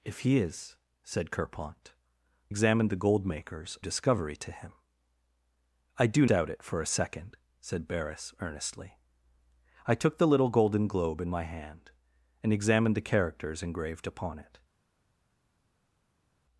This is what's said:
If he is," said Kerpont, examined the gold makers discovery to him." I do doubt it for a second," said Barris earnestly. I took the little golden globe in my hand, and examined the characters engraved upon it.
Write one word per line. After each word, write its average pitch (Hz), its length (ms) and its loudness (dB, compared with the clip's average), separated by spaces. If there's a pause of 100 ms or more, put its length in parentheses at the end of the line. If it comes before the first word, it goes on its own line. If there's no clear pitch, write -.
If - 160 -8
he 131 180 4
is," - 400 -4 (260)
said 85 280 -4
Kerpont, - 600 -8 (540)
examined 110 420 4
the 104 100 0
gold 101 300 2
makers 80 540 -8
discovery 85 560 -2
to - 160 -12
him." - 220 -16 (1200)
I 117 80 6
do 135 220 6
doubt 90 220 4
it - 140 -10
for 85 180 -4
a 78 40 -4
second," - 520 -4 (220)
said 85 280 -8
Barris 78 520 -6
earnestly. 85 580 -10 (880)
I 120 80 4
took 156 220 0
the 170 100 4
little 135 220 6
golden 107 380 4
globe 85 340 -2
in 87 80 -4
my 87 140 -2
hand, 80 480 -12 (500)
and 110 120 2
examined 110 420 4
the 107 60 -2
characters 82 600 -2
engraved 82 460 -6
upon 82 320 -8
it. - 200 -20 (2000)